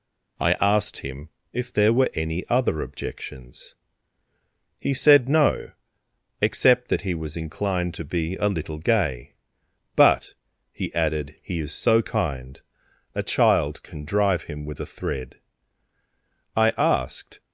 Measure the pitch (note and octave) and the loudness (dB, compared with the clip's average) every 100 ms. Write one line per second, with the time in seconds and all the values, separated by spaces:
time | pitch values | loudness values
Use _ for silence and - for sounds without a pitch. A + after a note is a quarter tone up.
0 | _ _ _ _ E2+ F2+ G2+ G#2 - - | _ _ _ _ -2 2 2 2 0 -8
1 | C2+ C2+ D#2+ _ _ B2 - - G#2 A#2 | -8 -8 -12 _ _ -6 -4 2 2 4
2 | C3 - D#2+ E2 - B2 A#2 D#2 C2 - | 2 0 -2 -4 0 0 0 -2 -6 -6
3 | C2+ - - C2+ B1 - - _ _ _ | -8 -6 -12 -12 -14 -16 -20 _ _ _
4 | _ _ _ _ _ _ _ _ C#3 C3+ | _ _ _ _ _ _ _ _ -2 2
5 | D3+ C#3+ B2 D#3 B2+ B1 A#1 _ _ _ | 6 6 6 4 4 0 -10 _ _ _
6 | _ _ _ _ A2 - C3 B2 _ F2 | _ _ _ _ -2 4 4 4 _ -2
7 | F#2+ E2 D#2 E2 D#2+ - G2+ F#2 F2 D#2 | -2 -2 -4 -4 -6 -2 -2 0 -2 -4
8 | D#2 F2 D#2+ F#2 G#2 F2 D2+ D#2 F#2+ A2+ | -4 -2 -2 -2 -2 -2 -4 -4 0 2
9 | D#2 B1 - _ _ _ _ _ _ - | 0 -4 -14 _ _ _ _ _ _ 4
10 | C3+ C#2 - _ _ _ _ - A#2 E2+ | 4 4 -6 _ _ _ _ -6 -4 0
11 | D#2+ D2+ D2 - - E2+ D2+ - A#2 A2+ | 0 0 -6 -12 -6 -4 -4 -2 2 2
12 | A2+ A2+ E2 C2+ B1+ C2+ _ _ _ _ | 0 -2 -2 -4 -10 -16 _ _ _ _
13 | _ G2+ G2+ - A2+ F#2+ D2 D2 - D2+ | _ -8 -4 2 4 4 0 -6 -10 -10
14 | D2 G#2 G2+ F2+ - D2+ D2 D2 D2+ - | -2 0 2 0 -2 -6 -6 -6 -8 -4
15 | F2 C#2 B1+ - _ _ _ _ _ _ | -4 -2 -6 -16 _ _ _ _ _ _
16 | _ _ _ _ _ - A2 - D#3+ F#2+ | _ _ _ _ _ 0 0 2 0 0
17 | B1 - - - _ | -2 -10 -16 -20 _